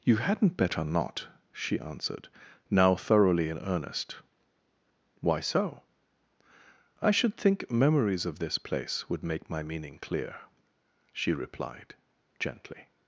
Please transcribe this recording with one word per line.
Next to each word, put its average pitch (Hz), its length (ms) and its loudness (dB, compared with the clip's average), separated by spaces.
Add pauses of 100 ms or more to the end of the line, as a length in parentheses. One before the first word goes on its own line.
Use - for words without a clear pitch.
"You 113 140 6
hadn't 180 400 2
better 87 260 0
not," 78 440 -2 (240)
she - 280 -4
answered, - 500 -10 (400)
now 95 260 6
thoroughly 92 560 4
in 80 100 -6
earnest. - 580 -6 (1040)
"Why 80 200 0
so?" - 420 -4 (1160)
"I 208 100 4
should 208 260 0
think - 340 0
memories 117 560 2
of 80 120 -6
this 82 200 -4
place - 500 -6
would 82 140 -4
make 82 260 -6
my 80 140 -6
meaning 78 360 -10
clear," - 420 -6 (720)
she - 200 -2
replied, 62 640 -8 (440)
gently. - 500 -10 (180)